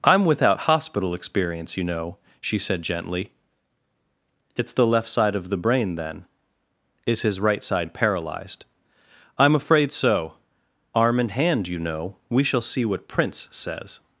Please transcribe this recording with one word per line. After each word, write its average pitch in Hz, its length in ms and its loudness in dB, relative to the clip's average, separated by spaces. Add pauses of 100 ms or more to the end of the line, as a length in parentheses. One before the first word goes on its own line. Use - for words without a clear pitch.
"I'm 190 220 6
without 135 360 4
hospital 104 520 0
experience, 85 640 -4
you 92 60 -2
know," 85 340 -4 (220)
she - 180 -4
said 92 240 -2
gently. 87 500 -6 (1200)
"It's - 180 -4
the 127 120 4
left 113 220 2
side 104 280 2
of 90 140 -4
the 95 80 0
brain, 107 380 0
then? 80 300 -8 (800)
Is 117 160 0
his 101 180 0
right 104 240 0
side 85 300 -2
paralyzed?" 87 720 -4 (720)
"I'm 143 180 6
afraid 147 360 2
so 98 420 0 (600)
arm 117 260 4
and 117 120 0
hand, 127 380 0
you 87 100 -4
know. 82 380 -4 (120)
We 123 140 2
shall 127 180 0
see 123 220 -4
what 101 240 -2
Prince - 420 -4
says." - 520 -8 (180)